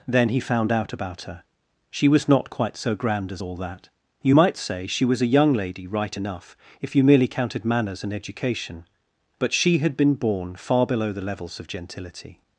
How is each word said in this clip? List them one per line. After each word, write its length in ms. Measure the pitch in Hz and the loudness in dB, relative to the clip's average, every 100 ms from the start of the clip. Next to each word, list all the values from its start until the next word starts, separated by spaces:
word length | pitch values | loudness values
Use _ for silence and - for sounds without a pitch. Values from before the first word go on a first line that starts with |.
| - | 2
Then 220 | 123 117 | 2 2
he 100 | 123 | 0
found 320 | - 117 107 | 0 0 2
out 220 | 113 104 | 0 -2
about 300 | 90 95 87 | -8 -8 -8
her. 200 | - 87 _ _ _ _ _ | -12 -14 _ _ _ _ _
She 180 | - 143 | 0 2
was 200 | 147 - | 4 4
not 220 | 135 - | 2 2
quite 280 | - 110 - | -4 -4 -2
so 180 | 123 | -4
grand 360 | 104 117 107 95 | -2 -2 -2 -4
as 120 | 92 | -8
all 160 | 90 90 | -8 -8
that. 320 | 90 92 _ _ _ _ | -8 -10 _ _ _ _
You 140 | 131 | 4
might 240 | 139 190 - | 6 6 0
say 300 | - 92 95 | -8 -8 -6
she 180 | - | -2
was 180 | 123 123 | 0 2
a 40 | 120 | 4
young 260 | 135 151 | 4 4
lady 340 | 123 92 92 92 | 2 -2 -8 -6
right 300 | 107 104 - | -4 -4 -6
enough, 400 | 101 90 - _ - _ | -6 -8 -14 _ -20 _
if 140 | 139 | 0
you 80 | 143 | 4
merely 220 | 135 139 123 | 8 6 6
counted 380 | - 120 101 | 0 -4 -2
manners 400 | 107 120 104 92 | -2 0 -2 -4
and 80 | 104 | -6
education; 760 | 101 - - 131 110 - 82 85 _ _ _ _ _ | -6 -8 -6 -4 -4 -8 -14 -16 _ _ _ _ _
but 140 | 127 | -2
she 260 | - 175 170 | 2 2 2
had 180 | 156 135 | 0 2
been 180 | 143 | 2
born 420 | 143 117 98 90 90 | 2 0 -2 -6 -10
far 300 | - 127 127 | 0 2 2
below 260 | 120 107 | 0 -2
the 80 | 98 | -4
levels 380 | 98 98 87 - | -6 -8 -10 -12
of 80 | 87 | -12
gentility. 760 | 95 87 - 90 - 90 90 _ | -12 -10 -12 -14 -14 -20 -20 _